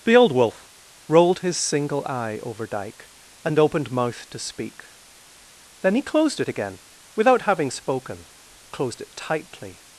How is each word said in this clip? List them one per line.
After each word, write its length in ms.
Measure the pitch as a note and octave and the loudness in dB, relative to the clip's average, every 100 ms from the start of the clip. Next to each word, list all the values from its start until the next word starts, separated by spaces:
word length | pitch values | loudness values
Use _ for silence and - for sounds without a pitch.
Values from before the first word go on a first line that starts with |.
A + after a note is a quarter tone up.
The 120 | - | 6
Old 160 | A#3+ A#3+ | 6 6
Wolf 360 | B2+ A2+ - - - - - - | 4 2 0 -20 -20 -20 -20 4
rolled 320 | D#3+ F3 F#3 | 6 6 2
his 180 | F3+ E3 | -2 -4
single 460 | - D3 C#3+ C#3+ | -2 -2 -2 -4
eye 340 | - C3 A2+ A2 | -4 -6 -6 -6
over 240 | - G#2+ | -10 -10
Dyke, 440 | A2 G#2+ G2 - - - - - | -8 -6 -8 -14 -20 -20 -20 -8
and 140 | D#3+ D3+ | -2 2
opened 320 | D3+ E3 B2 | 2 0 -4
mouth 340 | B2+ A#2+ - - | -2 -2 -4 -16
to 80 | - | -14
speak. 420 | - - A2+ - - - - - - - - - - - | -12 -10 -12 -12 -20 -20 -20 -20 -20 -20 -20 -20 -20 -2
Then 140 | F#3+ | 0
he 60 | A3 | 0
closed 380 | - D#4 D#4 - | 0 2 2 0
it 100 | C3+ | -6
again 300 | B2+ G2+ F#2+ - - - - | -4 -6 -8 -20 -20 -10 0
without 260 | A3 A#3+ | 4 4
having 280 | G#3+ F3 C#3 | 2 0 -2
spoken; 560 | - - C3 - F2+ E2+ - - - - | -4 -4 -6 -6 -16 -16 -20 -20 -20 -18
closed 300 | - C3 - | -8 -8 -8
it 120 | - - | -16 -16
tightly. 680 | - D#3+ D#3+ - G2+ F2+ - | -6 -6 -6 -18 -18 -18 -20